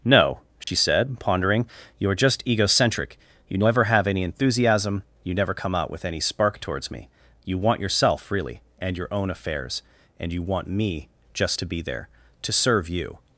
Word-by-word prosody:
"No," - - +6 0.2
she - - -6
said, 125 0 +3
pondering. 100 +6 +1 0.3
"You 100 - 0
are 100 - +1
just 130 +7 +3
egocentric. 110 0 +3 0.3
You 95 - -5
never 115 +4 +4
have 110 -3 +4
any 95 -2 0
enthusiasm, 105 -2 +2 0.2
you 90 - -5
never 95 +1 0
come 95 -1 -4
out 85 -3 -2
with 80 +3 -10
any 85 -3 -5
spark 105 +6 +1
towards - - -7
me. - - -13 0.4
You 95 0 -3
want 110 +5 +2
yourself, 100 -2 +1
really, - - -4 0.2
and 90 -1 -4
your 90 - -6
own 100 -2 -2
affairs. 75 -7 -5 0.4
And 85 - -6
you 90 +1 -4
want 90 0 -4
me 95 -4 -3 0.2
just - - 0
to - - -3
be 85 - -5
there, - - -8 0.3
to - - -4
serve 85 - +4
you." 90 0 -6
95 Hz, 185 wpm, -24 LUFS, 90-110 Hz, 0.4 s, No